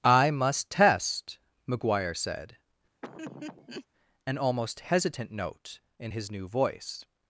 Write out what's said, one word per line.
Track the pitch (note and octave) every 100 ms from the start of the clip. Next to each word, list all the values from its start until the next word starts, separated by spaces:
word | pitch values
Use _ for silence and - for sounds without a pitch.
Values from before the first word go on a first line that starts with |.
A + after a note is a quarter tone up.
"I | B2 B2+ C#3+
must | C#3+ C3 - -
test," | - G3 F#2+ - - - - _ _ -
McGuire | A#2+ A#2 G2+ F2+ E2
said, | G#2 D#2 D#2 - _ _ _ _ - - D#4+ - D4+ - - - - _ _ _
an | - C3+
almost | C3 B2 A2+ -
hesitant | - F3+ F3 - A2
note | G#2+ F2 - - - _ _
in | A#2
his | G#2+ G2+
new | G2+ F#2+
voice. | A#2 B2 - - - - _